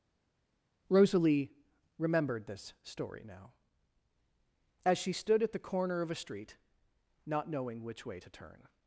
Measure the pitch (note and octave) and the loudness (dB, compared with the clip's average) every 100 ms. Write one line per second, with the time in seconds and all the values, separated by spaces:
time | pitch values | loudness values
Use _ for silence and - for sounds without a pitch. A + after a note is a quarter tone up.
0 | _ _ _ _ _ _ _ _ _ F#3+ | _ _ _ _ _ _ _ _ _ 8
1 | G3 F#3 D#3+ D3 C3+ - _ _ _ - | 8 8 6 4 0 -10 _ _ _ -4
2 | E3 E3 C#3+ A#2 G#2+ G2+ - - - - | 0 2 0 -4 -6 -12 -14 -18 -16 -8
3 | A2 G2 - F#2 A#2 _ _ _ _ _ | -8 -10 -14 -18 -20 _ _ _ _ _
4 | _ _ _ _ _ _ _ _ F#3 F3+ | _ _ _ _ _ _ _ _ 0 0
5 | F#3+ F3 - A3 A3 F#3+ - F#3 F#3 F3 | -2 -6 2 2 2 -4 -4 -2 -2 -2
6 | E3 E3 - G2+ G#2+ - _ _ _ _ | -4 -6 -8 -12 -14 -20 _ _ _ _
7 | _ _ - D3+ E3+ D3 B2+ A2+ A2+ A2 | _ _ -4 -4 -2 -4 -4 -8 -10 -10
8 | B2 F2+ - - E2 F#2 - _ | -10 -12 -14 -20 -20 -20 -20 _